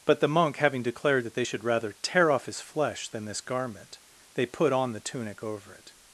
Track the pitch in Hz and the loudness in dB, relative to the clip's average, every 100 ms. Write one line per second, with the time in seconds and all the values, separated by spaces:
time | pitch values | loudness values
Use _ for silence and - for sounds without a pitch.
0 | - 143 143 160 165 - 147 131 120 - | 4 4 4 4 2 4 2 2 -4 0
1 | 147 135 117 127 120 127 113 117 107 - | 2 2 0 -4 -4 -2 0 0 0 -8
2 | - 180 165 131 - - - 156 139 98 | 0 4 4 4 -2 -12 -8 -4 -2 -4
3 | - 117 107 101 - 127 127 98 78 - | -10 -10 -8 -10 -6 -6 -6 -10 -18 -20
4 | - - - - 123 - 156 131 127 107 | -20 -20 -10 -2 -2 2 2 2 0 -4
5 | - 135 110 98 110 107 104 95 - - | -8 -8 -8 -8 -8 -8 -12 -20 -20 -20
6 | - | -20